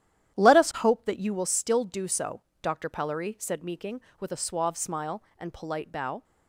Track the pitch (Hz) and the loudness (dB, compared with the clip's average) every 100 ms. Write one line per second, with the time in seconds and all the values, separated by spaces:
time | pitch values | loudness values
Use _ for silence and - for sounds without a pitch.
0 | _ _ _ - 208 302 311 - 226 208 | _ _ _ 6 10 10 6 2 2 2
1 | - 185 202 190 180 - - 233 214 196 | -2 -4 -4 -2 -2 -2 2 0 0 -6
2 | 185 - - - _ _ 160 156 156 - | -4 -4 -4 -8 _ _ -6 -4 -8 -6
3 | 151 151 180 220 - 165 175 175 202 247 | -4 -4 -6 -8 -6 -6 -6 -8 -8 -10
4 | _ _ 190 180 - 170 165 165 - 156 | _ _ -10 -6 -4 -2 -2 -2 -6 -4
5 | 151 196 _ _ 175 - 160 156 - 156 | -4 -8 _ _ -14 -12 -6 -6 -6 -6
6 | 131 190 _ _ | -6 -6 _ _